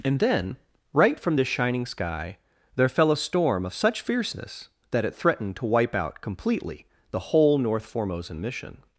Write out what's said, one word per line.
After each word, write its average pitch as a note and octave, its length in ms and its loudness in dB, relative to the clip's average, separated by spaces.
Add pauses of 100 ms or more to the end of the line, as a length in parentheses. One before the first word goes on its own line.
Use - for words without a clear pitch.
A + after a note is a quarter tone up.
And C3+ 160 2
then, C3 380 0 (360)
right G#3+ 260 4
from D#3+ 180 0
this C3 120 2
shining B2 380 -2
sky, E2+ 520 -8 (380)
there B2+ 120 4
fell D#3 240 4
a D3+ 40 4
storm B2+ 500 0
of F#2 80 -8
such - 280 0
fierceness - 680 -6 (220)
that A2+ 120 2
it G2+ 100 -2
threatened A2 440 -2
to B2+ 80 -6
wipe A#2 300 2
out E2 260 -4
completely - 640 -6 (260)
the A2 80 -4
whole D3 380 4
north A2 260 0
Formosan F2 560 -6
mission. - 420 -10 (160)